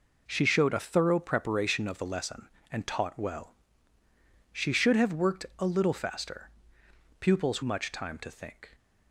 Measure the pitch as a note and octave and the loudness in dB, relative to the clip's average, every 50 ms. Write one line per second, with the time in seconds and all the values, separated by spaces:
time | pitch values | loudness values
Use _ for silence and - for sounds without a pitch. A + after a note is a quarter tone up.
0 | _ _ _ _ _ - - - D3+ - - E3 D3+ C3+ A#2+ A2 - - - F3 | _ _ _ _ _ -8 -2 0 2 2 4 4 4 4 2 -2 -6 2 2 4
1 | E3 E3+ F3 F3 E3+ - - A#2 - A2+ G#2+ G#2 G#2 G#2 - - G#2+ G2+ F#2+ - | 4 4 2 2 2 0 -2 0 0 0 0 0 2 0 -2 -2 -4 -6 -4 -6
2 | F#2+ F#2 F#2 F2+ - - - - - - _ _ _ _ - A2+ G2+ - - - | -6 -6 -4 -6 -6 -8 -10 -14 -18 -20 _ _ _ _ -8 -8 -6 -4 -2 -2
3 | G#2 F2 - - G#2+ G2 E2 D#2+ - - _ _ _ _ _ _ _ _ _ _ | -2 -2 -2 -4 -4 -4 -4 -6 -12 -14 _ _ _ _ _ _ _ _ _ _
4 | _ _ _ _ _ _ _ _ _ _ _ - - D3 C3 - - A#3+ B3 A3 | _ _ _ _ _ _ _ _ _ _ _ -4 -2 0 0 4 4 6 6 6
5 | A#3 G#3 E3+ D#3 F3+ F#3+ F#3 - - - - - F#3 F#3 F3 F#3+ F#3+ F3+ D3 - | 4 2 2 0 0 0 0 -2 -12 -14 -6 -2 -2 0 2 2 2 2 2 0
6 | - F2+ - - - - - - - - - - _ - _ _ _ - - - | -4 -6 -6 -8 -10 -10 -10 -14 -14 -20 -20 -20 _ -20 _ _ _ -20 -20 -20
7 | _ _ - _ - F#3 F#3+ F#3 E3 C3+ A#2 - C3+ B2 G#2 F#2+ - - - - | _ _ -20 _ 2 2 4 4 2 -2 -2 -2 -2 -4 -2 -4 -4 -6 -8 -8
8 | - E2+ D#2+ D#2 - E2+ - - F2 E2+ - _ - - - _ _ _ _ _ | -8 -8 -10 -10 -12 -14 -14 -14 -14 -16 -14 _ -20 -20 -20 _ _ _ _ _
9 | _ _ | _ _